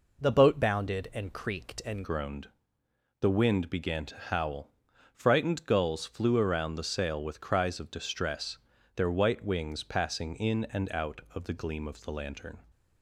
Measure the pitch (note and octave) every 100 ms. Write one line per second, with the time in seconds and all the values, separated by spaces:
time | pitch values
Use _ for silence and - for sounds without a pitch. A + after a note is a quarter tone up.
0 | _ _ C#3+ A#2 C#3 D3 A2+ G#2 G2+ F#2+
1 | F#2 A2+ G2 - - F#2 - - - G2+
2 | F2+ D#2+ C#2+ C#2+ - _ _ _ _ _
3 | _ _ G2+ G2 A#2 G2+ E2+ F2+ F2 D#2+
4 | C#2+ - - F2+ D#2 C#2+ - _ _ _
5 | _ _ B2 C#3 D#3 D#3+ - G#2 E2+ D#2+
6 | - - A#2 A#2+ G2+ E2+ D#2+ D#2+ D#2+ -
7 | F2 D2+ D2+ - - G2 F2+ E2+ D#2 -
8 | - - E2 C#2+ - - _ _ _ -
9 | F2+ F2 G#2+ - G2+ F2+ D#2 D2+ - G2
10 | D#2+ - D#2+ E2 A2 A2 A2 G2+ G2 E2
11 | D#2 - - - E2 E2 E2 D#2 D2+ D2
12 | - D2+ C#2+ C#2+ E2 D#2+ - _ _ _